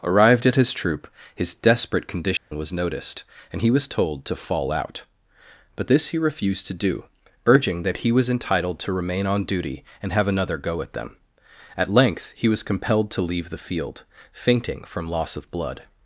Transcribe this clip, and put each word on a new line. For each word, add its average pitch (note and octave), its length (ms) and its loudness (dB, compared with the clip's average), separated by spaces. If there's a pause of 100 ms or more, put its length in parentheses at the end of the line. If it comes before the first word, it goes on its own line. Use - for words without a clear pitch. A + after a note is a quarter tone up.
Arrived G#2+ 440 6
at - 80 4
his C3 180 4
troop, D#2 340 -4 (280)
his - 180 -2
desperate - 540 2
condition F2 500 -4
was D2+ 160 -6
noticed F2 500 -4 (300)
and F#2 80 -4
he A2+ 100 4
was B2+ 160 2
told D#2 360 -2
to - 120 -4
fall D2 360 -2
out. - 320 -4 (720)
But - 120 -4
this C#3+ 220 4
he E3 80 -2
refused C#3+ 500 -2
to - 60 -6
do, F#2 320 -2 (400)
urging A#2 380 4
that F2+ 140 -2
he A#2 140 0
was A#2+ 180 2
entitled F2+ 500 -2
to - 140 -4
remain F#2 340 -2
on G2+ 160 0
duty E2+ 400 -4 (180)
and F#2+ 120 -6
have G2+ 160 2
'another F#2 280 -2
go E2+ 240 -4
at - 120 -10
them.' A1+ 240 -10 (580)
At F#2 140 -2
length G#2+ 460 2
he - 120 0
was A2 160 2
compelled G2+ 480 0
to - 100 -2
leave F2 280 -4
the E2 80 -10
field, - 460 -6 (280)
fainting - 540 -2
from E2 240 -8
loss D#2+ 260 -2
of - 160 -10
blood. C#2 320 -6 (220)